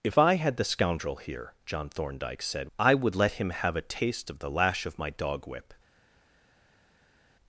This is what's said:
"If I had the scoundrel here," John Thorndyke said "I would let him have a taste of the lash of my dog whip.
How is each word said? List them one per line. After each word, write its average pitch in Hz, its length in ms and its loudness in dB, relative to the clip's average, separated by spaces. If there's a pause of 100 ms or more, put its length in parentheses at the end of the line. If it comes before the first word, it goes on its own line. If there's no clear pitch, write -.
"If 110 140 4
I 170 200 8
had 156 200 0
the - 60 0
scoundrel 80 540 0
here," 62 360 -10 (100)
John 76 240 -6
Thorndyke 67 540 -6
said - 360 -6
"I 123 180 6
would 120 200 2
let 101 180 4
him 95 180 -2
have 85 260 -2
a 80 120 -4
taste - 400 -4
of 71 120 -12
the 71 100 -6
lash 90 340 2
of - 140 -8
my 73 120 -4
dog 71 360 -4
whip. - 280 -12 (1700)